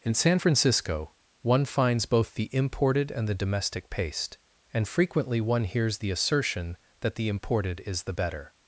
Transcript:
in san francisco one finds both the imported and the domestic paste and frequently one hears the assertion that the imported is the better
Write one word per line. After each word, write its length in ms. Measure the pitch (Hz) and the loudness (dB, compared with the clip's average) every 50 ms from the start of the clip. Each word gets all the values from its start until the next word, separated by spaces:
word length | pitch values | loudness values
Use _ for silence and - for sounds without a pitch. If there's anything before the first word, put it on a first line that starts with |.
| _ | _
in 120 | 117 113 | 0 0
san 240 | - - 160 180 | 2 4 4 2
francisco 720 | 180 - 185 147 - - 135 - - - - 82 78 76 - _ _ _ _ _ _ | 4 4 4 4 4 4 4 2 2 0 -2 -4 -4 -4 -8 _ _ _ _ _ _
one 220 | - 117 123 135 143 | 0 2 2 2 2
finds 400 | - - 139 127 123 120 117 | 0 2 2 2 4 2 0
both 320 | 107 - 120 117 110 - _ | 0 2 2 2 2 2 _
the 200 | - 110 - - | -6 -6 -2 0
imported 560 | 131 135 135 - - 139 131 131 143 143 143 | 0 0 0 0 0 2 2 2 2 0 -2
and 160 | - - 113 | -2 -4 -2
the 80 | 107 104 | -2 0
domestic 540 | 95 101 95 101 101 - - - 101 - _ | 0 0 0 0 -2 -2 -4 -6 -8 -8 _
paste 480 | - - 92 78 - - - - - _ _ _ _ _ _ _ | -4 -4 -4 -4 -4 -8 -8 -8 -10 _ _ _ _ _ _ _
and 160 | - 113 107 | -2 -2 -2
frequently 540 | - - - 185 180 - 165 135 127 120 113 | 0 2 0 0 2 2 -2 0 2 0 0
one 240 | 110 110 120 120 113 | 2 2 2 0 0
hears 340 | 90 - 120 113 113 104 - | 0 0 0 0 0 -2 -2
the 120 | 110 98 | -4 -4
assertion 640 | 92 - - - 151 147 131 - - - 87 85 87 _ _ _ _ _ | -2 -2 0 0 0 0 0 -2 -4 -4 -6 -6 -8 _ _ _ _ _
that 140 | - 113 - | -4 -4 -2
the 140 | - 113 107 | -2 -2 -2
imported 520 | 101 101 - - 123 110 95 92 87 - | -2 -2 -2 0 0 0 0 -2 -4 -6
is 220 | - 104 95 - | -6 -6 -6 -6
the 100 | - - | -6 -6
better 440 | 90 - 92 87 80 76 69 - _ _ _ | -4 -4 -4 -4 -4 -8 -12 -16 _ _ _